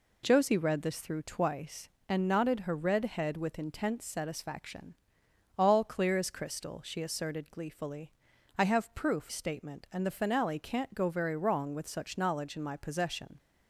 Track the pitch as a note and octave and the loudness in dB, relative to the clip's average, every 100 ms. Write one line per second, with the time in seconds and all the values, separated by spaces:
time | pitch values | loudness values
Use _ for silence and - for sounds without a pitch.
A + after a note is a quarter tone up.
0 | _ _ - C4+ C4+ G3 D#3 D#3 D#3+ - | _ _ 6 6 6 2 4 2 -2 -4
1 | - D#3 - - E3+ D3 D#3 - - _ | -6 -6 -6 0 0 0 -10 -12 -16 _
2 | - F#3+ F#3 G3 A#3+ A#3 F3 D#3 E3+ G#3 | -2 0 4 4 4 2 -2 0 2 2
3 | A3 - D3+ D#3 D#3+ - D#3 - G#3+ A#3 | 0 -2 -2 0 -4 -4 -8 -2 -2 -2
4 | - - D#3 D#3 - D3+ - - - - | -4 -4 -4 -6 -8 -10 -10 -14 -14 -20
5 | _ _ _ _ _ - F#3+ G#3+ G#3+ - | _ _ _ _ _ 4 6 6 4 2
6 | F#3 F#3+ F3+ - - - D#3 D#3+ - - | 4 4 0 -6 -8 -6 -8 -10 -8 -6
7 | D#3+ - D#3+ D#3 D3+ - D#3 - D3 D3 | -4 -2 -2 -4 -8 -10 -10 -6 -8 -8
8 | D#3+ _ _ _ _ - G3 A3+ - - | -12 _ _ _ _ 2 4 4 2 0
9 | D4+ E3+ - - E3+ D3+ D3 C#3+ - F#3 | 2 2 -2 -6 -4 -4 -8 -12 -8 -2
10 | F#3+ - G#3 B3+ G3+ D#3 - A#3 C4+ - | -2 0 2 2 2 -2 -2 -2 -2 0
11 | F3+ E3+ E3 D#3 G3+ E3 C#3+ D3 - - | 0 2 0 2 2 2 0 -4 -6 -8
12 | - - F#3 D3+ D3 D#3 D3 C#3+ - D#3 | -6 0 0 0 -4 -6 -6 -6 -4 -2
13 | F3 - - - _ _ | -2 -2 -10 -16 _ _